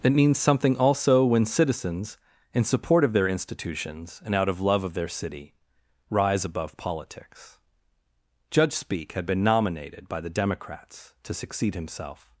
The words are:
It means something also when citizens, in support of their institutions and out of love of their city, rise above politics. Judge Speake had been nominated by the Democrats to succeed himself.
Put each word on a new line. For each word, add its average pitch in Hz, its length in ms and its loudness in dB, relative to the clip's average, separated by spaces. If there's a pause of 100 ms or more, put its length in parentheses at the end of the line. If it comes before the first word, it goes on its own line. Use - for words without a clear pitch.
It 131 80 4
means 143 260 4
something 135 400 2
also 131 460 4
when 117 220 4
citizens, 107 720 -2 (360)
in 123 100 2
support 165 400 2
of 117 100 0
their 95 140 4
institutions 85 960 -8
and 104 100 -2
out 95 140 2
of 90 100 -4
love 98 240 2
of 87 100 -6
their 85 140 -4
city, 73 460 -10 (560)
rise 101 340 2
above 82 320 -6
politics. - 840 -12 (920)
Judge 151 240 2
Speake - 400 -6
had 90 120 -6
been 95 180 0
nominated 92 680 -2
by 82 100 -6
the 82 100 -8
Democrats - 840 -6 (100)
to - 100 -8
succeed - 400 -6
himself. 78 560 -12 (120)